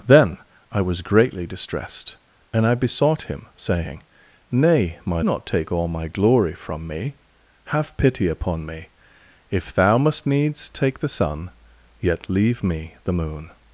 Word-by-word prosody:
Then -, -, +8 dB, 0.3 s
I 100 Hz, -, 0 dB
was 90 Hz, -1 st, -2 dB
greatly 100 Hz, -1 st, +3 dB
distressed, -, -, -5 dB, 0.4 s
and 110 Hz, 0 st, +3 dB
I 120 Hz, +2 st, +4 dB
besought 145 Hz, +5 st, +2 dB
him, -, -, -9 dB
saying, 85 Hz, -3 st, -3 dB, 0.5 s
'Nay, 125 Hz, -, +3 dB
my 85 Hz, -2 st, -1 dB
not -, -, -1 dB
take 80 Hz, -, -2 dB
all 85 Hz, -1 st, 0 dB
my 80 Hz, -1 st, -5 dB
glory 105 Hz, 0 st, +3 dB
from 80 Hz, -2 st, -9 dB
me; 105 Hz, -, -6 dB, 0.5 s
have 150 Hz, 0 st, -2 dB
pity 130 Hz, -9 st, +2 dB
upon 80 Hz, 0 st, -4 dB
me; 80 Hz, 0 st, -11 dB, 0.6 s
if -, -, -3 dB
thou 105 Hz, +5 st, +6 dB
must 150 Hz, +3 st, +1 dB
needs 145 Hz, +1 st, +1 dB
take 135 Hz, -1 st, -1 dB
the 150 Hz, -, -1 dB
sun, 85 Hz, -, -1 dB, 0.5 s
yet 85 Hz, 0 st, -1 dB
leave 110 Hz, +6 st, +2 dB
me 80 Hz, -4 st, -3 dB
the 95 Hz, -, -1 dB
moon.' 80 Hz, -2 st, -5 dB
95 Hz, 155 wpm, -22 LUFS, 80-125 Hz, 0.6 s, Then